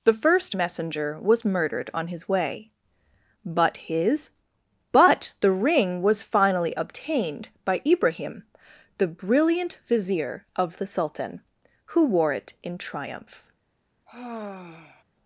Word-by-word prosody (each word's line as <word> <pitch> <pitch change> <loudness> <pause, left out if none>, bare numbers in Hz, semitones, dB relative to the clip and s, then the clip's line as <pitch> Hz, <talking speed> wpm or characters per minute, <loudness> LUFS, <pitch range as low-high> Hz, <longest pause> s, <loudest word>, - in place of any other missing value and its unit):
The 225 - +6
first 315 - +3
messenger 165 -5 -3
was 225 +3 +3
murdered 180 -7 -1
on 165 +1 -4
his 175 +2 -8
way; 195 +3 -2 0.7
but 165 -2 +1
his 220 - -1 0.6
but - - +6
the 200 - +5
ring 190 - +2
was 210 +2 +3
finally 195 -5 +2
obtained 180 - -4 0.2
by 190 -1 0
Ibrahim, 360 +10 +1 0.5
the 195 - +2
brilliant 300 - +1
Vizier 195 -7 -1
of 180 -2 -2
the 200 - -4
Sultan, 175 -6 -4 0.5
who 335 -2 +3
wore 165 - +2
it - - -6
in 175 0 -8
triumph. - - -9
190 Hz, 115 wpm, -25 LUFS, 170-235 Hz, 0.7 s, The